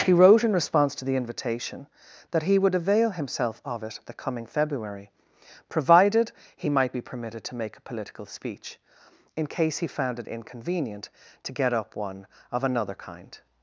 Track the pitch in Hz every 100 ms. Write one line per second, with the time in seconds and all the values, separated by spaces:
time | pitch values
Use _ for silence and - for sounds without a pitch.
0 | - 175 185 220 233 190 - 156 143 -
1 | 131 131 117 120 123 117 - 98 143 _
2 | - - - 165 160 196 190 180 165 208
3 | 226 170 143 - 120 107 143 117 110 -
4 | - - - 123 120 151 151 135 107 101
5 | 101 _ _ _ - - _ 165 135 170
6 | 202 220 233 - - _ 151 143 131 127
7 | - 123 117 110 - 120 107 - - 113
8 | 101 - 104 - 123 98 - - _ _
9 | - _ _ - 151 - 160 - 160 -
10 | 131 117 110 117 - 120 123 180 127 104
11 | - _ - - - 131 131 117 107 110
12 | 101 95 98 - _ 123 131 127 101 98
13 | - 85 107 - _ _